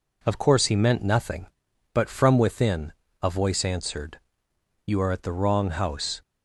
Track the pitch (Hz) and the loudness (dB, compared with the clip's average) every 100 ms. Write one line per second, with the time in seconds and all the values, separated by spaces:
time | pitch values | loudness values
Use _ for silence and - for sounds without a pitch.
0 | _ _ - 104 - 135 - 104 113 123 | _ _ -4 0 2 2 2 2 2 2
1 | 101 113 - 87 - _ _ _ _ - | 0 0 -2 -10 -12 _ _ _ _ -4
2 | 110 - 135 131 110 - 117 85 78 - | -4 2 4 6 2 2 -2 0 -6 -14
3 | _ _ 92 90 98 95 95 90 - 76 | _ _ -4 0 0 0 -2 -4 -6 -10
4 | 76 - _ _ _ _ _ _ - 101 | -12 -16 _ _ _ _ _ _ -4 0
5 | 95 92 92 87 101 101 98 82 92 73 | 0 -2 -6 -2 0 0 0 -2 -4 -4
6 | - - _ _ | -8 -10 _ _